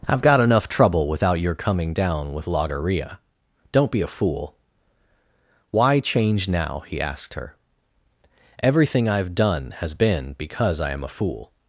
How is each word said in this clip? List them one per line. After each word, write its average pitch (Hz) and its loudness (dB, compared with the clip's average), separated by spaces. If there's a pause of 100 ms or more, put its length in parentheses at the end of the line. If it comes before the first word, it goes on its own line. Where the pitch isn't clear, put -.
I've 131 0
got 143 6
enough 117 4
trouble 85 4
without 85 0
your 85 0
coming 85 -2
down 78 -2
with 76 -8
logorrhea. 78 -2 (520)
Don't 139 2
be 107 0
a 82 -2
fool." - -4 (1120)
"Why 131 4
change 107 0
now?" 78 -2
he 78 -8
asked 71 -8
her. - -10 (1040)
"Everything 135 2
I've 98 0
done 85 0
has 78 -6
been 76 0
because 80 -2
I 71 -2
am 71 -6
a 67 -8
fool. 62 -6 (160)